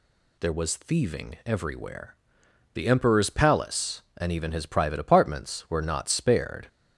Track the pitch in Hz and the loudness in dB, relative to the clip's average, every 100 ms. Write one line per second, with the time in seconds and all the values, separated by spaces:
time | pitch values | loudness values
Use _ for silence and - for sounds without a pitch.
0 | _ _ _ _ 87 80 82 - - 165 | _ _ _ _ -2 0 -2 -4 -2 0
1 | 104 73 58 - - 104 82 64 50 - | 0 -4 -10 -12 -4 -2 -2 -8 -10 -12
2 | - _ _ _ _ _ _ - 90 127 | -14 _ _ _ _ _ _ -4 2 4
3 | 123 107 98 - 151 113 55 - - - | 6 4 2 4 4 4 0 -6 -6 -10
4 | _ - 87 85 80 82 78 - 76 78 | _ -6 -4 -2 -4 -6 -2 0 0 -2
5 | - 180 143 69 62 - - 80 80 73 | 4 4 4 -4 -8 -12 -4 -4 -2 -4
6 | - - - 107 - - - _ _ | -2 -2 2 2 0 -12 -16 _ _